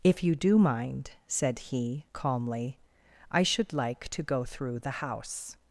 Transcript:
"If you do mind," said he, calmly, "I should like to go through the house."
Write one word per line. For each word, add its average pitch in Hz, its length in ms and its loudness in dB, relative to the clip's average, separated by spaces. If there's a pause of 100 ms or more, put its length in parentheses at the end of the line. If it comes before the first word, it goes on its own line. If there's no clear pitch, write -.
"If 180 200 4
you 170 120 4
do 190 220 4
mind," 131 540 2 (160)
said 127 320 0
he, 127 540 -4
calmly, 120 680 -4 (520)
"I 175 120 4
should - 300 0
like 123 380 -2
to - 120 -4
go 131 220 0
through 120 360 -6
the 135 200 -6
house." - 560 -10 (140)